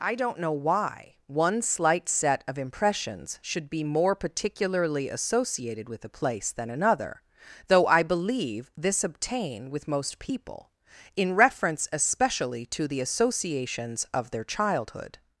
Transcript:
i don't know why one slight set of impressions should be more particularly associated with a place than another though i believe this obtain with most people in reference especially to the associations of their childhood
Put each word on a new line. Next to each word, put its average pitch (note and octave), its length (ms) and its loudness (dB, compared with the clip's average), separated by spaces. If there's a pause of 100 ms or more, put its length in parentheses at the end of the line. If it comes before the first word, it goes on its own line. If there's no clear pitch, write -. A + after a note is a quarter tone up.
i G#3 120 -2
don't A#3+ 240 -2
know E3 120 0
why D#3 640 -2 (100)
one E3+ 340 2
slight F3 480 2
set C#3 380 2
of C3+ 100 -6
impressions C3 880 -2
should D3+ 260 -6
be D#3 140 -4
more D#3+ 320 4
particularly F3 920 -2
associated B2 800 -2
with A2+ 160 -10
a - 60 -12
place A#2+ 420 -2
than A#2 200 -6
another D3 500 0 (460)
though F#3 180 8
i E3 160 6
believe E3+ 760 -2
this F#3+ 280 0
obtain D3+ 680 -6
with C#3+ 180 -6
most C#3+ 300 -2
people - 540 -10 (440)
in F#3 200 2
reference F#3 580 4
especially C3 720 0
to D3+ 220 -2
the C#3 120 -2
associations B2+ 1120 -2
of B2 200 -2
their A2 120 -4
childhood - 760 -2 (220)